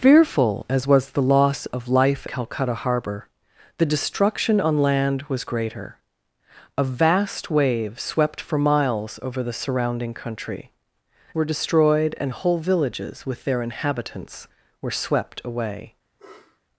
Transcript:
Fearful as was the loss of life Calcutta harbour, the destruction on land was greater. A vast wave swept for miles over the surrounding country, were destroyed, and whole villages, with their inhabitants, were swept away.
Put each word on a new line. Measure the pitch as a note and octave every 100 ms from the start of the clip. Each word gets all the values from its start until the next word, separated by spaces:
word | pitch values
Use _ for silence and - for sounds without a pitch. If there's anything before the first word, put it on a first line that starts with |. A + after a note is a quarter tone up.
Fearful | B3+ D4+ D#4+ - A#2 G2+ -
as | C3 C3
was | C#3 C3+
the | -
loss | C3 C#3 C#3 C#3 -
of | B2+ A#2+
life | B2+ C3+ C#3
Calcutta | - - A#2 - B2+
harbour, | A2+ B2+ B2 A2+ G2+ - _ _ _ - -
the | C#3
destruction | D3 - - G3+ - - G#3+
on | D#3+ D3+
land | C#3+ C#3 C#3 C3+ C#3+
was | B2+
greater. | - A#2+ A2+ A2+ G2+ - _ _ _ _ _ - - -
A |
vast | C3 B2 D#3+ F#3 G3+ - -
wave | D3+ C#3 A#2 G#2+ A2+
swept | - - D3+ -
for | - D3
miles | D3 D3 C3+ A2 A2 -
over | C3 B2+
the | A#2+
surrounding | A#2 - B2+ A#2+ A#2+ A#2+
country, | A#2 B2 A2 - G2 - _ _ _ _ _ _
were | D#3+ D#3
destroyed, | D3+ - D#3+ D3+ D3+ D#3 -
and | C#3
whole | B2 F3 E3+
villages, | D#3+ F#3 C3+ - - - C3+
with | A#2+ -
their | B2
inhabitants, | A#2+ - D3 C3 - G2 - - - _ _ _
were | B2
swept | - - C#3 - - A#2+
away. | A#2 A2 G2+ F#2 _ _ _ - - _ _ _